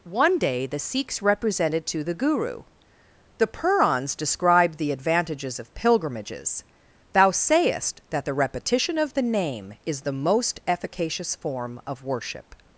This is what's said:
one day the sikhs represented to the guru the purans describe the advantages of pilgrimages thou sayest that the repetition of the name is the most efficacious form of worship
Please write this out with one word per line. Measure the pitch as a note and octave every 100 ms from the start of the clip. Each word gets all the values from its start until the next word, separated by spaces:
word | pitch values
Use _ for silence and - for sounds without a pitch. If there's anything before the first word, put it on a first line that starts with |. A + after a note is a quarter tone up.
one | F3 G3 D#4+ F4+
day | E3+ B2+
the | C3 D3
sikhs | - C4 C#4 -
represented | G3+ G#3 A3+ F#3+ E3 D#3+ D#3
to | D#3+
the | D3
guru | E3+ C#4 C#4+ A#2+ A1 - _ _ _ _ _ _ -
the |
purans | A3 - F4 G4 G3+ B2+ C#3
describe | - D3+ - F3+ F3 F3 D#3
the | D3+
advantages | C3+ D3 E3+ E3+ C#3 C3+ B2
of | A2+
pilgrimages | - A#3 A3+ D#3+ A#2 G2+ C#2+ - - - _ _ _ _
thou | G3 F#3+
sayest | F3+ - D#4+ D4 G#2 - - _
that | D3+
the | C#3+
repetition | C#3 C3+ B2 - B3+ - E4
of | D4+
the | -
name | A#3+ A3 E3 A#2 G2 A2
is | - C#3
the | C#3
most | C3+ D3+ A3 A#3+ - -
efficacious | F3 - - D#3+ - F3
form | - D#3 B2+ A#2+ A#2+
of | - C3
worship | C3+ B2+ - - - - _